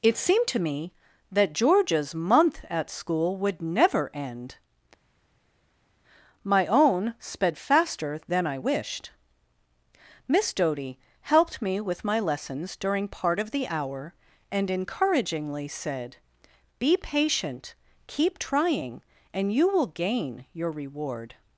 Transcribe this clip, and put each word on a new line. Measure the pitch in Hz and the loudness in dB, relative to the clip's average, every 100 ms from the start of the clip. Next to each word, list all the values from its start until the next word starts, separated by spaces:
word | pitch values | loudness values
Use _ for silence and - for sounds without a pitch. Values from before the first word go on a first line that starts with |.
It | 226 226 | 4 2
seemed | - 415 480 | 2 2 2
to | 233 | 0
me | 165 143 170 _ _ _ _ | 0 -2 -8 _ _ _ _
that | 190 190 | 2 2
Georgia's | 151 240 381 381 160 143 | 4 4 4 4 0 0
month | 160 170 247 339 - - | -4 4 6 4 0 -6
at | 165 - | -4 -4
school | - - 160 170 190 | -10 -4 0 0 0
would | 202 165 | -4 -2
never | 165 185 359 190 147 | -4 2 4 2 -2
end. | 147 135 120 123 - _ _ _ - _ _ _ _ _ _ _ _ _ _ _ _ _ _ | -6 -8 -10 -14 -16 _ _ _ -20 _ _ _ _ _ _ _ _ _ _ _ _ _ _
My | 196 196 175 | 2 2 4
own | 254 302 180 220 - | 4 4 4 -2 -6
sped | - - 180 160 | -16 0 0 0
faster | - 285 339 - 147 151 - | 2 2 2 -4 -6 -6 -2
than | 180 170 | -2 0
I | 135 | -2
wished. | 202 233 107 - - _ _ _ _ _ _ _ _ _ - - - | -2 -2 -4 -12 -14 _ _ _ _ _ _ _ _ _ -20 -20 2
Miss | 330 427 | 2 2
Doty | - 170 143 135 127 _ _ | 0 0 0 -6 -12 _ _
helped | - 311 330 - | 4 4 4 -2
me | 196 190 | -2 -2
with | 202 175 | -2 -4
my | 214 220 | -2 0
lessons | 185 143 - 135 180 - | 0 -2 -4 -8 -8 -4
during | 196 196 202 | -2 -2 -4
part | - 175 175 | -2 -2 0
of | 214 | -2
the | 277 269 | -4 -4
hour, | 160 139 135 151 _ _ _ _ | -4 -4 -8 -10 _ _ _ _
and | 202 196 | -4 -2
encouragingly | 185 185 - 392 330 185 160 151 147 143 | -2 -4 0 2 2 0 -4 -4 -6 -8
said, | - 160 135 123 - _ _ _ _ _ _ | -6 -6 -6 -8 -12 _ _ _ _ _ _
"Be | 262 | 0
patient, | 359 - 294 302 - 160 127 - - _ _ - | 0 0 0 0 -2 -4 -8 -14 -20 _ _ -10
keep | - 339 - | 0 0 0
trying, | - 277 339 247 127 117 _ _ _ | -2 0 2 0 -4 -10 _ _ _
and | 196 196 | -2 0
you | 226 349 | 2 4
will | 392 214 | 4 0
gain | - 175 240 143 110 123 | -2 -2 0 -4 -8 -14
your | 165 170 | -6 -4
reward." | 151 139 143 147 117 113 - _ | -4 -8 -6 -6 -6 -10 -18 _